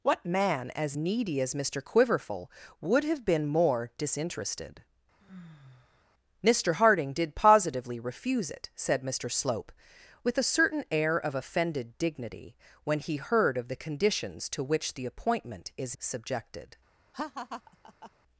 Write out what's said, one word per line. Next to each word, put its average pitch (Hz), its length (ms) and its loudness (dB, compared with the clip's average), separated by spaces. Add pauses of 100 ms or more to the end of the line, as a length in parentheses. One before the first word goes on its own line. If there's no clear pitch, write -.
What 294 240 2
man, 175 460 0
as 147 260 -4
needy 170 460 -2
as 127 120 -2
Mister 143 280 -4
Quiverful, 170 680 2 (300)
would 233 240 2
have 294 220 -2
been 156 200 2
more 143 520 2
disinterested? 143 880 -6 (1600)
'Mister 190 320 4
Harding 170 400 4
did 165 220 -2
positively 127 640 6
refuse 156 500 -4
it,' - 240 -14
said 135 300 -2
Mister 131 260 -4
Slope, 117 420 -2 (520)
with 240 120 0
a - 140 0
certain 311 400 2
air 156 280 2
of 135 180 -2
offended 139 640 -2
dignity, 117 580 -6 (260)
'when 151 140 0
he 147 200 -4
heard 156 380 2
of 123 120 -4
the 131 80 -4
conditions 143 760 -2
to 143 140 -6
which 156 320 -2
the 127 100 -8
appointment 120 720 -6
is 131 200 -6
subjected. - 760 -8 (1600)